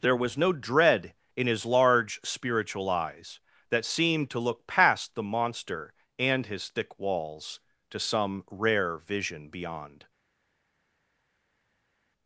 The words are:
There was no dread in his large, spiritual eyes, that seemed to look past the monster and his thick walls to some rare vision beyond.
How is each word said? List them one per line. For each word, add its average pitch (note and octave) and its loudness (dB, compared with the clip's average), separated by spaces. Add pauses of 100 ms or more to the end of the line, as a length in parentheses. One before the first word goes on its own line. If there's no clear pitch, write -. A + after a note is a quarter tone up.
There B2+ 4
was B2 -2
no E3+ 2
dread B2 2 (240)
in B2+ 0
his A2+ 0
large, A#2+ 4
spiritual G#2+ -2
eyes, E2 -4 (300)
that A#2 2
seemed D#3+ 0
to B2+ -2
look A#2+ -2
past - 4
the A2+ -4
monster G#2 -4 (260)
and C3 0
his G2+ -8
thick - -6
walls D#2+ -4 (300)
to A#2+ -10
some G2 -2
rare G2 0
vision E2 -6
beyond. D#2 -10 (2250)